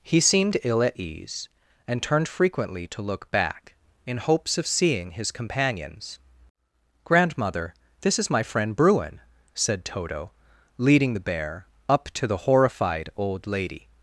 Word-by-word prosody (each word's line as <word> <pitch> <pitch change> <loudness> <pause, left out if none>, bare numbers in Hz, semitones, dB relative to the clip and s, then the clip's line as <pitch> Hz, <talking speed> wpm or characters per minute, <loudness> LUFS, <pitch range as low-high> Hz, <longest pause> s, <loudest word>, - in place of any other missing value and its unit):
He 165 - +4
seemed 195 +5 +5
ill 115 -2 +1
at 125 - -1
ease, 80 -4 -9 0.4
and 120 0 -3
turned 150 +8 +1
frequently 100 - -1
to 105 - -10
look 100 -3 -7
back, - - -1 0.3
in 125 -1 -5
hopes 160 +6 +1
of 170 - -2
seeing 145 - +1
his 100 +1 -4
companions. 125 - -4 0.9
"Grandmother, 130 - +2 0.3
this 195 0 +3
is 215 -3 -1
my 110 - +2
friend 110 -1 -2
Bruin!" - - +3 0.3
said - - 0
Toto, - - -7 0.5
leading 135 -1 +5
the 100 - -4
bear 85 0 -6 0.2
up - - +2
to - - -3
the - - -2
horrified 125 -12 +2
old 100 -1 -4
lady. 95 -8 -5
115 Hz, 145 wpm, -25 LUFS, 95-150 Hz, 0.9 s, seemed